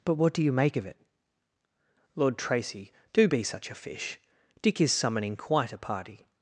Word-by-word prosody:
"But 170 -2 +2
what 165 +1 +3
do 165 - 0
you 150 -2 +4
make 135 +2 +2
of 125 -7 -2
it? - - -14 1.2
Lord, 135 -4 +1
Tracy, 105 -5 -3 0.2
do 220 -1 +8
be 140 - +1
such 100 - -6
a - - -11
fish! - - -9 0.4
Dick 215 -4 +2
is 160 -5 +5
summoning 110 -4 0
quite 150 -1 0
a - - -11
party!" - - -9
135 Hz, 185 wpm, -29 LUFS, 110-160 Hz, 1.2 s, do